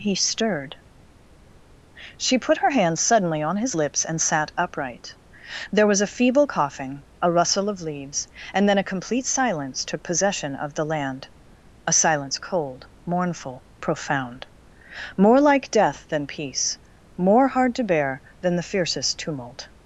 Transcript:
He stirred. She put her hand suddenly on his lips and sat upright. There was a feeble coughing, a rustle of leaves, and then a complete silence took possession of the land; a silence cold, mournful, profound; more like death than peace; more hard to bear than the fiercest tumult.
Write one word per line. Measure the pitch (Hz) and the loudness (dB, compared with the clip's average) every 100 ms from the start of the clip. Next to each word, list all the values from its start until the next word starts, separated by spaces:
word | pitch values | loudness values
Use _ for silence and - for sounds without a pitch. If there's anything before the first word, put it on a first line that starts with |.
He | 208 | -2
stirred. | 190 - - 220 160 135 - - - - - - - - - - - - - - - | 0 -2 0 -2 -2 -6 -16 -20 -20 -20 -20 -20 -20 -20 -20 -20 -20 -20 -20 -20 -6
She | - 254 | 0 0
put | - 311 | 2 2
her | 381 | 2
hand | 269 170 165 | 4 2 2
suddenly | - 226 175 156 | 4 4 4 -2
on | 151 202 | -2 -2
his | 254 | -2
lips | 165 147 - | 0 0 0
and | 170 165 | -2 -2
sat | - 160 151 - | 0 0 -2 -4
upright. | 175 - 135 117 - - - - - - - | -4 -4 -8 -10 -18 -20 -20 -20 -16 -14 -2
There | 202 214 | 4 4
was | 202 | 4
a | 202 | 0
feeble | - 247 254 | 2 2 4
coughing, | 285 180 143 - 131 143 - - | 2 2 -2 -4 -10 -10 -16 -2
a | 175 | 2
rustle | 170 170 202 202 | 2 2 0 -2
of | 196 | -4
leaves, | 160 143 139 - - - - | -8 -8 -8 -10 -10 -16 -4
and | 190 202 | 2 4
then | 202 | 4
a | |
complete | 190 185 - 240 | 0 -6 -4 -4
silence | 262 - 254 151 135 - | -2 0 0 -2 -6 -8
took | - - | -8 -8
possession | - 170 196 190 147 | -4 0 0 -2 -6
of | 135 147 | -8 -8
the | 147 | -4
land; | 156 160 139 131 - - - - - - - | -4 -2 -4 -8 -14 -20 -20 -20 -20 -10 0
a | |
silence | 165 175 151 139 - | 2 4 2 -2 -10
cold, | - 185 143 127 - - - | -4 -4 -4 -10 -18 -14 -4
mournful, | 175 180 160 135 127 - - | -2 -2 -4 -10 -12 -18 -8
profound; | - 156 - 143 123 123 - - - - - - - - | -4 -4 -2 -4 -4 -12 -18 -20 -20 -20 -18 -14 -8 4
more | 196 262 | 8 8
like | 294 277 - | 6 4 2
death | 220 165 143 - | 4 4 0 -4
than | 156 143 | -4 -4
peace; | - 143 - - - - - - - | -8 -8 -4 -4 -6 -14 -20 -16 0
more | 185 226 269 | 4 6 4
hard | 262 254 240 | 2 0 0
to | |
bear | 220 160 139 135 - - | 0 0 0 -4 -12 -4
than | 185 | -2
the | 175 165 | -2 -2
fiercest | 196 165 147 - - | -2 -2 -2 -4 -6
tumult. | - 143 120 - - - | -8 -8 -10 -16 -20 -20